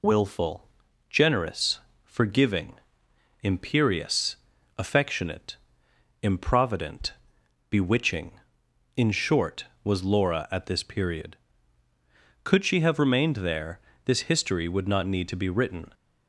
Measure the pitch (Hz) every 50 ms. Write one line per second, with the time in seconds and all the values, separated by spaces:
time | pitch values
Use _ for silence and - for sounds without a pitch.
0 | - 208 - 107 104 98 - - 87 80 - - _ _ _ _ _ _ _ _
1 | _ _ - - 151 160 143 98 82 80 - - - - - - - _ _ _
2 | _ _ - - 117 104 92 131 139 120 98 85 80 - - - _ _ _ _
3 | _ _ _ _ _ _ _ _ - 101 95 90 - - - 151 151 123 92 80
4 | - - - - - - - _ _ _ _ _ _ _ _ - - - - 143
5 | 143 - - - 92 82 - - _ - - _ _ _ _ _ _ _ _ _
6 | _ _ _ _ - 104 95 90 - - - 123 131 123 110 85 82 - - -
7 | - - - _ _ _ _ _ _ _ _ _ _ _ - 101 92 87 110 120
8 | - - - 80 - - - - _ _ _ _ _ _ _ _ _ _ _ -
9 | 123 110 104 - - - 160 135 90 - - - - - _ _ _ 101 101 92
10 | 90 95 104 104 98 90 82 80 76 - 92 92 - - 95 92 - - - 101
11 | 95 87 85 78 - - - _ _ _ _ _ _ _ _ _ _ _ _ _
12 | _ _ _ _ _ _ _ _ _ - - 196 196 - 185 180 156 165 151 147
13 | 147 135 127 127 151 160 143 107 92 85 80 78 78 80 85 _ _ _ _ _
14 | _ - 127 - - - 165 160 - - 98 85 82 85 90 98 92 98 101 98
15 | 87 95 95 90 90 - - 90 95 92 90 110 127 - 92 85 80 - - _
16 | _ _ _ _ _